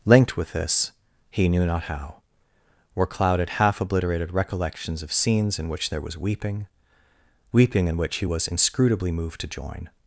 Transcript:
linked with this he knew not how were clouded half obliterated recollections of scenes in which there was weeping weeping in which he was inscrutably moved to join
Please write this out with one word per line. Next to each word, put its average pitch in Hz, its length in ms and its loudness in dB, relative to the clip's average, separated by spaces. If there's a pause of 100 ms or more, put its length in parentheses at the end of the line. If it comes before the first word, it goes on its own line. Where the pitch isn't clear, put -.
linked 120 320 8
with - 180 -6
this - 400 -4 (360)
he 95 180 2
knew 87 160 4
not 85 200 -2
how 71 400 -12 (720)
were 92 120 0
clouded 90 440 0
half 104 320 2
obliterated 87 500 -2
recollections 87 720 -4
of 76 100 -10
scenes 107 480 0
in 80 80 -6
which 78 220 -6
there 78 100 -4
was 76 160 -10
weeping 101 520 -6 (840)
weeping 117 340 4
in 82 120 -2
which 85 180 -2
he 98 100 -4
was 82 220 -4
inscrutably 98 640 0
moved 82 300 -6
to - 80 -8
join 73 420 -10 (180)